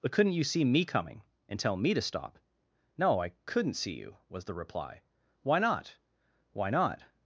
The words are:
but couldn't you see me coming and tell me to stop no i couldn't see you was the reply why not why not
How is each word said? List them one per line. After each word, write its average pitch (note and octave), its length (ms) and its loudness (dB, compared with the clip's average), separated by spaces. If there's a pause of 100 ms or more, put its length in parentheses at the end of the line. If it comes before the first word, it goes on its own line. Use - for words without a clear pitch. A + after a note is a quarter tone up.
but - 100 -2
couldn't G3+ 220 4
you E3 100 2
see D#3 220 2
me C3+ 180 4
coming F2 400 -4 (240)
and - 120 -8
tell G2+ 180 -2
me C#3 160 2
to C#3 80 0
stop - 380 -8 (580)
no D3+ 240 4
i F2 80 -2 (160)
couldn't F3 300 0
see - 180 -4
you G1+ 240 -12 (120)
was F#2 160 -8
the G2+ 80 -8
reply D#2+ 480 -8 (420)
why D3 160 2
not G#3 380 -2 (560)
why G2 160 -2
not C#3+ 340 0 (220)